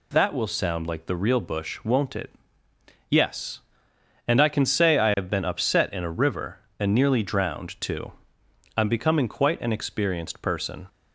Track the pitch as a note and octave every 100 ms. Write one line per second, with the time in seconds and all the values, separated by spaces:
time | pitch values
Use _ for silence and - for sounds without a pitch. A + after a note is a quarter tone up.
0 | _ D3+ G3+ D3 A2 - F2+ E2+ E2 E2
1 | - F2+ G#2 B2+ E2 D#2+ D#2+ - G#2+ C3
2 | C#3 G2 - _ _ _ _ _ _ _
3 | _ D3+ A#2+ - - - _ _ _ _
4 | _ _ - A#2+ D3+ C#3+ C3+ - E3+ D3
5 | G#2+ G2+ F#2 G2 E2+ F2 - F3 A#2 F#2+
6 | F2 E2+ C#3 F2+ C2+ - _ _ G2+ G#2+
7 | C#3 B2+ G#2 G2+ F#2 - F2 - - D#2
8 | D#2+ - _ _ _ _ _ - G#2+ A2
9 | D#3 D#3+ A#2+ - C#3+ E3 A#2+ G#2+ - -
10 | G2+ F2 E2 - F2+ E2+ - - F2 _
11 | _